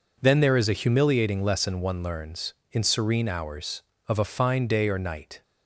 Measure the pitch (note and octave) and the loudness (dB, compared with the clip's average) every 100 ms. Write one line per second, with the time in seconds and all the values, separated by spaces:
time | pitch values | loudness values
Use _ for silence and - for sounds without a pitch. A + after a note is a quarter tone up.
0 | _ _ C3 D3 C#3+ B2+ G#2+ G2 B2 B2 | _ _ 4 4 4 4 2 0 2 4
1 | D3 B2+ G#2+ G2 G2 G2 - F#2 F#2 F2+ | 4 2 0 0 0 0 -2 -2 -4 -4
2 | F2 E2 D#2 D#2+ - _ _ A#2 G#2 - | -4 -6 -10 -12 -12 _ _ -2 0 0
3 | A2 A#2 A2+ F2 D#2 D2 - - _ _ | 0 0 -2 -4 -6 -10 -12 -14 _ _
4 | - G#2+ G#2 - B2+ C3 A#2 A2 G#2+ F#2+ | -4 -2 0 0 0 0 0 2 2 0
5 | F2+ D#2 - - _ _ | -4 -8 -12 -20 _ _